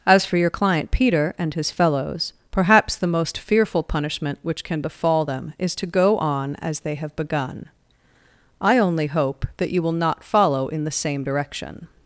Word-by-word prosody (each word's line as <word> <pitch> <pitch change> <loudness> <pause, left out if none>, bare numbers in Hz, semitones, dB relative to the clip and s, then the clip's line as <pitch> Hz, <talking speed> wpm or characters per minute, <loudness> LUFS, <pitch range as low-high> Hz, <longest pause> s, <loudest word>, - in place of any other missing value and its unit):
As 190 0 +7
for 180 - -1
your 175 0 +4
client 175 -4 0
Peter 170 - +2
and 160 -3 -3
his 155 -3 -2
fellows, 165 0 0 0.2
perhaps 210 +3 +5
the 180 - -2
most 165 -2 -1
fearful 210 -6 +1
punishment 150 -2 -4
which 165 -1 -5
can 160 -3 -4
befall 160 +1 0
them, 140 +1 -6
is 180 -2 -2
to 195 - -5
go 190 +4 +4
on 140 -2 -2
as 155 -3 -4
they 150 -1 -5
have 150 0 -9
begun. 150 -4 -4 1.0
I 250 - +5
only 170 -8 +2
hope 140 -3 -2
that 180 - -2
you 180 -1 0
will 165 0 -1
not 165 -1 -1
follow 145 -11 +3
in 155 -1 -4
the 155 - -4
same 140 -2 -2
direction. 145 +4 -6
160 Hz, 185 wpm, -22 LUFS, 150-180 Hz, 1.0 s, As